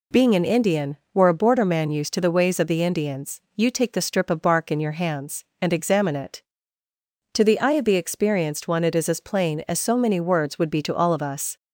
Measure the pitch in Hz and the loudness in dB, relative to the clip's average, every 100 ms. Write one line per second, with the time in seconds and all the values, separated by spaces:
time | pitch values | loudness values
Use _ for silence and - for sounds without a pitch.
0 | _ 233 254 196 170 233 208 156 143 147 | _ 2 4 4 2 2 2 0 -4 -8
1 | _ 190 180 165 214 254 196 165 156 151 | _ 4 4 4 2 4 2 0 0 -2
2 | 147 - 175 175 180 180 165 165 175 165 | -4 -2 0 2 2 0 0 0 0 -2
3 | 147 135 143 - _ - 240 240 247 185 | -4 -6 -10 -14 _ -2 -2 0 -2 -2
4 | - 190 180 165 175 165 - 151 151 151 | -2 -2 -2 0 2 0 0 -2 -2 -2
5 | 175 143 143 - _ _ 180 170 - 196 | -4 -4 -8 -14 _ _ -2 -2 0 0
6 | 196 143 - - _ _ _ _ _ _ | 2 -2 -8 -16 _ _ _ _ _ _
7 | _ _ _ - 214 220 262 311 220 190 | _ _ _ 2 2 4 2 2 2 0
8 | - - 208 202 156 147 - 165 165 165 | -2 -2 0 0 -2 -4 -4 0 2 0
9 | 160 165 - 196 170 151 - 170 - 247 | 0 -4 -2 -2 0 -2 -4 -4 0 0
10 | 240 185 170 175 147 - 165 156 147 - | 2 0 0 0 0 -2 -2 0 -2 0
11 | 170 160 143 139 - - _ | 0 0 -4 -6 -8 -10 _